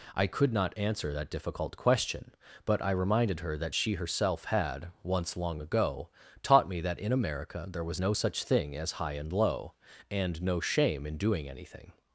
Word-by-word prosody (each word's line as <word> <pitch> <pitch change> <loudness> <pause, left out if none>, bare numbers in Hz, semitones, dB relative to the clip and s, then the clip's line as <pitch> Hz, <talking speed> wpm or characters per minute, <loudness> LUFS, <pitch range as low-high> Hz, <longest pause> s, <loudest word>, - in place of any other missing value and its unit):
I 100 +1 +3
could 135 +9 +2
not 105 -3 0
answer 105 -8 -1
that 75 0 -5
difficult - - -5
question, - - +2 0.3
but 105 -1 +2
I 100 - 0
reminded 95 -1 +2
her 80 -3 -3
that 80 +1 -4
she 110 - +2
herself 85 -3 -1
had 85 - -1 0.2
Once 90 -1 -1
long 85 -3 -3
ago 75 - 0 0.3
taught 135 -5 +8
me 90 -3 -4
that 90 -1 -2
in 105 +4 -2
America 75 - -2
there 85 -2 -5
was 85 +2 -4
no 95 +3 +2
such 105 - 0
thing 70 0 +1
as 80 +2 -2
high 75 -4 -4
and 75 +3 -7
low, 110 +3 +1 0.4
and 90 -4 -1
no 90 -1 +1
shame 75 -3 +2
in 75 0 -6
doing 90 -9 0
anything. 70 - -14
90 Hz, 190 wpm, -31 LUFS, 80-100 Hz, 0.4 s, taught